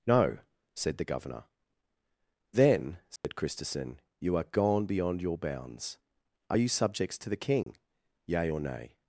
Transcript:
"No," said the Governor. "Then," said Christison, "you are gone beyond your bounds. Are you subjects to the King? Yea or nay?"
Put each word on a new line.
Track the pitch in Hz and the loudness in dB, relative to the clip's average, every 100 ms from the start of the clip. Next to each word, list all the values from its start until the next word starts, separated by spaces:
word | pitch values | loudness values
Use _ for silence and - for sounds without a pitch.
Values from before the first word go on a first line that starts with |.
| - | 6
"No," | 123 78 53 _ _ _ | 4 4 0 _ _ _
said | - - 76 | -4 -4 -2
the | |
Governor. | 80 67 67 58 - _ _ _ _ _ _ _ _ _ _ | -4 -4 -6 -12 -14 _ _ _ _ _ _ _ _ _ _
"Then," | 123 139 95 65 90 _ | 6 6 6 0 -10 _
said | - - | -10 -8
Christison, | - 76 - 76 71 64 62 _ _ | -4 -6 -4 -8 -6 -8 -12 _ _
"you | 90 | 0
are | 87 | 0
gone | 80 107 104 104 101 | 0 2 4 2 0
beyond | 98 87 90 | -2 -2 -2
your | 87 82 | -4 -4
bounds. | 78 67 62 58 - - _ _ _ _ _ | -4 -6 -10 -12 -12 -14 _ _ _ _ _
Are | 113 | 2
you | 120 | 2
subjects | - 107 95 92 - | 2 0 0 -4 -4
to | 110 | -6
the | 101 | -6
King? | - 139 - - _ _ _ _ - | 0 0 0 -12 _ _ _ _ -2
Yea | 85 82 | 0 0
or | 78 | -2
nay?" | 71 60 60 _ | -4 -8 -12 _